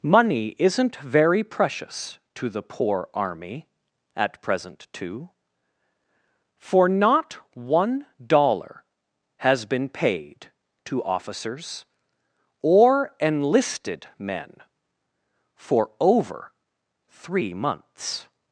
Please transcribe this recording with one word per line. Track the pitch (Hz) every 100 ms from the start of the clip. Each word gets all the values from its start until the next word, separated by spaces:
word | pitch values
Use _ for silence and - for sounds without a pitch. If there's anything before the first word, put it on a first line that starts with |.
Money | 147 208 233 127 107 -
isn't | 180 214 254
very | - 143 139 160 190
precious | 214 - 175 - - - - - _
to | - 123
the | 104
poor | - - 113 95 85
Army | 98 95 82 87 135 - _ _ _ _
at | - 104 -
present, | - 95 90 73 -
too, | - 90 107 175 _ _ _ _ _ _ _ _ _ _ _ _ _
for | - 190 180
not | 190 208 294 - - _
one | 123 120 160 208 269 - _
dollar | 117 151 143 98 - - _ _ _ _ _ _
has | 131 135
been | 107 127 135
paid | - 139 87 73 - - _ _ _
to | - 131
officers | 95 92 - 101 113 135 - - _ _ _ _ _ _ _ _
or | 151 190 240 269 277 _
enlisted | 156 151 143 214 - - - 85 - _
men | 101 90 71 - _ _ _ _ _ _ _ _ _
for | _ - 123 104 _
over | 170 233 127 78 - _ _ _ _ _ _
three | _ - 190 107
months! | 90 135 90 _ _ - - - _ _